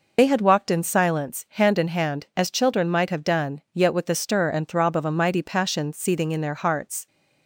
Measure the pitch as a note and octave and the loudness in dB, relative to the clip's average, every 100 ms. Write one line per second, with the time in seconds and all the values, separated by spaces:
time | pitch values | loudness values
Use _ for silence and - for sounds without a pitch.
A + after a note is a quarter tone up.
0 | _ - C4+ C4+ G3 G3 - E3+ E3+ F#3+ | _ 2 4 4 4 4 2 -2 0 2
1 | F3 D#3+ C#3 - - - G#3 G3+ E3 F3 | 2 0 -4 -10 -14 2 2 4 0 -2
2 | D#3 C#3+ - - F3+ - B3+ A#3+ E3+ F3 | -2 -4 -6 -4 -2 0 0 2 0 0
3 | F3+ E3+ D3+ E3+ C#3+ C#3+ _ F3 F3+ F3 | 0 -2 0 0 -2 -8 _ 2 2 2
4 | E3+ E3 - G#3 E3 D#3 D#3 E3+ E3 E3 | -2 -4 0 0 0 -2 -2 0 0 0
5 | D#3 D#3 E3+ F3+ D#3 F#3+ F#3+ - D3 - | -2 0 0 -2 -2 -2 -2 -4 -6 -4
6 | - E3+ D#3+ D#3+ D3+ D3+ F3 D3+ - - | -2 -2 -2 -2 -4 -4 -2 -2 -6 -12
7 | - _ _ _ | -14 _ _ _